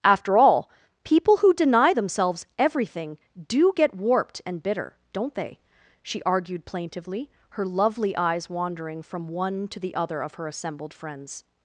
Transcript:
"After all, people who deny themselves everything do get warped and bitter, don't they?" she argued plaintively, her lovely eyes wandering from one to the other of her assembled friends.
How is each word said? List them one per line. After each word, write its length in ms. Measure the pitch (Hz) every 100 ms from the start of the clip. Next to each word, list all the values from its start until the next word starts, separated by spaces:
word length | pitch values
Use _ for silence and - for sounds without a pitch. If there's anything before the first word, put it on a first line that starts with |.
"After 340 | 196 196 - 202
all, 300 | 262 151 - _ _ _
people 340 | - 311 - 415
who 160 | 403
deny 400 | 339 302 233 285
themselves 560 | 302 196 - 180 175 - -
everything 600 | 294 302 196 170 156 156 _ 185 160
do 240 | 247 370
get 200 | 370 302
warped 460 | 190 214 247 - - -
and 160 | 175
bitter, 340 | 190 202 120 _ _
don't 220 | 196 262
they?" 240 | 202 151 - _ _ _ _
she 200 | - 214
argued 440 | - 185 175 180 -
plaintively, 640 | 180 170 180 170 196 285 _ _
her 140 | -
lovely 500 | 190 185 214 220 202
eyes 360 | - 175 170 165
wandering 520 | 175 180 170 160 160
from 260 | 160 180 165
one 400 | 170 190 190 202
to 120 | 185
the 140 | 185
other 280 | - 170 156
of 120 | 147
her 120 | - 160
assembled 460 | - 165 147 156
friends. 520 | - 156 139 139 - _ _